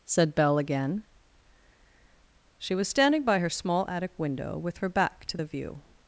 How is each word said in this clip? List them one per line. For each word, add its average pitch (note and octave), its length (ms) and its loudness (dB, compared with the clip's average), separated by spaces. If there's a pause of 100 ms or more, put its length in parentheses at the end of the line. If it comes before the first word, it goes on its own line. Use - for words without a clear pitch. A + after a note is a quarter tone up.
said D#3+ 300 2
Belle D3 220 4
again. C#3+ 460 -2 (1500)
She - 180 -4
was G3 120 0
standing C#4+ 360 4
by G#3+ 160 4
her F3 100 0
small F3+ 400 -2
attic F3+ 280 -6
window D3 400 -4
with E3+ 220 -6
her F#3+ 100 -2
back - 360 0
to - 120 -8
the D#3+ 100 -6
view. C#3+ 340 -10 (280)